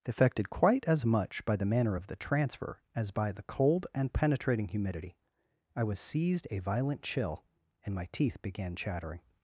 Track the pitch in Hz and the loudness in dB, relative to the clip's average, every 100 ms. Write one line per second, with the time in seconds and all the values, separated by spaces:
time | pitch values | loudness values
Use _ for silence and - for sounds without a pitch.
0 | - - 127 - 101 - 185 262 - 160 | -6 4 4 4 -4 4 4 4 2 2
1 | 117 113 92 - - 104 98 117 117 90 | 4 4 2 -4 -2 0 2 2 2 0
2 | 92 - - 143 139 - - - _ - | -4 -10 -2 0 0 -4 -10 -10 _ -4
3 | 104 107 107 98 - - 135 175 - 139 | -2 0 -2 -2 -10 2 4 4 -2 -4
4 | 135 - 151 139 - 113 101 104 98 85 | -2 2 2 2 0 0 0 -2 -2 -4
5 | 90 _ _ _ _ _ _ - 110 104 | -10 _ _ _ _ _ _ -4 -2 -2
6 | - 156 175 180 - 98 92 104 135 147 | -2 0 0 0 -2 -4 0 0 0 -2
7 | - - 95 73 _ _ _ _ - 95 | -4 -2 -2 -4 _ _ _ _ -6 -4
8 | 90 - 139 - 104 95 92 87 - 85 | -4 0 -2 0 -8 -6 -6 -4 -6 -6
9 | 80 85 _ _ | -6 -12 _ _